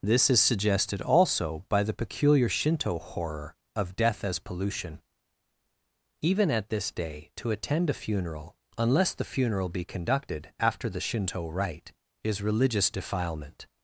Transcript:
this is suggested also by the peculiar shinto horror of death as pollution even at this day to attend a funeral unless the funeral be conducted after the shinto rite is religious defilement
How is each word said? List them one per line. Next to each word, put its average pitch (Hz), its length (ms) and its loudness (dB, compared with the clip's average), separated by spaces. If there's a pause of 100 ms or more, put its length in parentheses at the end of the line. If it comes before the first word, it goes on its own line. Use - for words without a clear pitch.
this 113 280 4
is 120 100 6
suggested 101 600 2
also 101 680 2
by 104 140 4
the 104 100 -2
peculiar 143 560 2
shinto 147 480 0
horror 78 580 -6 (200)
of 92 200 -2
death 113 280 2
as 92 160 -2
pollution 90 640 -4 (1200)
even 185 280 2
at 113 200 0
this 104 200 -2
day 78 460 -6
to - 160 -4
attend 156 380 0
a - 40 0
funeral 85 640 -4 (220)
unless 127 360 2
the - 100 -6
funeral 104 460 0
be 90 140 -2
conducted 87 680 -4 (100)
after 117 300 0
the 90 100 -4
shinto 95 500 -2
rite 85 420 -4 (320)
is 104 160 0
religious 107 500 2
defilement 82 760 -4 (180)